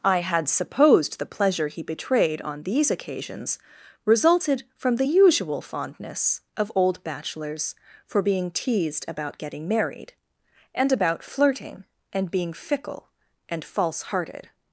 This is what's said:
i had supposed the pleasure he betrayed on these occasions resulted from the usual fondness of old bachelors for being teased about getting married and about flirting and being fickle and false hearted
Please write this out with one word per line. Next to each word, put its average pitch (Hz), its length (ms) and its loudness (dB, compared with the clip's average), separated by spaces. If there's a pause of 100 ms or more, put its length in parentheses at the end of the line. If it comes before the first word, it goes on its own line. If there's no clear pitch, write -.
i 190 180 2
had 170 280 -2
supposed 240 680 4
the - 80 -6
pleasure 180 400 0
he 156 160 -8
betrayed 160 580 0
on 147 220 -8
these 269 260 0
occasions - 680 -6 (440)
resulted 294 600 4 (120)
from 247 200 0
the 262 100 0
usual 277 580 4
fondness - 800 -6 (140)
of 202 180 -2
old 185 300 2
bachelors 151 720 -8 (320)
for 208 140 2
being 185 280 0
teased 170 600 -2
about 151 280 -8
getting 151 300 -8
married 196 460 -2 (600)
and 269 200 2
about 180 280 0
flirting 269 640 0 (300)
and 190 180 -2
being 175 220 0
fickle - 560 -6 (400)
and 165 160 -4
false 170 380 -2
hearted - 460 -6 (240)